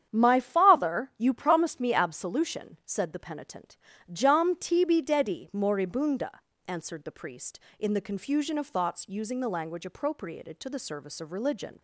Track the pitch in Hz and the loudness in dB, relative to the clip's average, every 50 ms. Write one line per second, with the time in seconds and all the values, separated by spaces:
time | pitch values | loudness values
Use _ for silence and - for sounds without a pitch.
0 | _ _ - 220 233 240 254 254 247 - - 339 370 403 359 294 208 165 165 196 | _ _ 2 4 6 6 6 4 2 0 2 6 8 8 8 8 6 -2 -2 -4
1 | 269 - _ _ 220 262 240 - - 285 311 320 339 320 - - 247 247 - 135 | -6 -6 _ _ 0 0 0 2 4 4 4 4 4 0 -2 -2 -2 0 2 2
2 | 180 170 151 - - 180 190 277 330 - - - - - - _ _ - - - | 2 0 -2 -8 -8 -4 -2 -2 -2 -2 -4 -10 -12 -14 -20 _ _ -8 -4 -4
3 | 180 160 156 170 - - 160 147 - - - - - _ - _ _ - - - | -4 -4 -6 -12 -12 -10 -12 -12 -12 -14 -16 -18 -20 _ -20 _ _ -20 -20 -20
4 | _ - 175 165 226 269 294 320 339 359 349 359 - - 349 349 359 311 339 330 | _ -16 -6 2 4 4 6 6 4 2 0 0 -2 0 2 2 4 4 2 2
5 | 262 302 294 294 269 214 175 117 127 - - 202 202 202 208 196 190 180 175 254 | 2 2 2 2 2 0 -2 -6 -8 -8 -4 -2 0 0 2 0 -2 -2 -2 -2
6 | 294 302 277 - 151 - - - _ _ _ _ _ - 185 175 - - 180 156 | 0 0 -2 -2 -4 -8 -10 -20 _ _ _ _ _ -8 -8 -8 -8 -10 -12 -10
7 | 147 156 _ - - 147 123 131 - - - - _ - _ _ - 208 208 202 | -10 -14 _ -12 -14 -14 -12 -12 -14 -16 -16 -18 _ -20 _ _ -2 -2 -2 -2
8 | 202 - 202 190 - - 285 302 285 302 311 294 277 - _ 180 180 170 - - | -2 -4 -8 -8 -4 -2 0 0 0 0 -4 -4 -4 -4 _ -2 -2 -2 -4 -6
9 | - - 190 208 220 208 254 254 262 233 180 165 160 165 165 170 - - _ - | -14 -10 -8 -8 -6 -6 -6 -4 -4 -2 -2 -4 -4 -6 -8 -10 -10 -12 _ -4
10 | - 294 302 - - 170 156 139 - - 160 _ - 269 262 262 - - 151 147 | -4 -4 -4 -4 -10 -10 -10 -12 -12 -14 -14 _ -10 -10 -10 -8 -8 -8 -10 -10
11 | 135 147 - - 165 151 170 196 233 285 277 190 - 135 - - | -10 -14 -12 -12 -12 -10 -8 -4 -4 -4 -4 -4 -8 -12 -12 -18